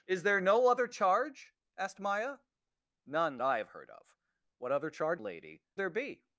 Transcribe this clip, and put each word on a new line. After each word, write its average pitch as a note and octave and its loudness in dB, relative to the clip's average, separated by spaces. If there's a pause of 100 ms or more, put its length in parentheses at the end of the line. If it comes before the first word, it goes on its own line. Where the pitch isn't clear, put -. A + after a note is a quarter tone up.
"Is F3+ -2
there G3+ 4
no G#3+ 4
other B3 4
charge?" A#3 0 (240)
asked F#3+ -6
Maya. G#3 -4 (640)
"None, C#3+ -2
I B2+ 2
have G2+ -4
heard C2+ -18
of. - -20 (420)
What B2 -4
other C#3+ -2
charge D#3+ -2
lady D#2+ -12 (140)
there G3 -2
be?" A#3+ -8 (140)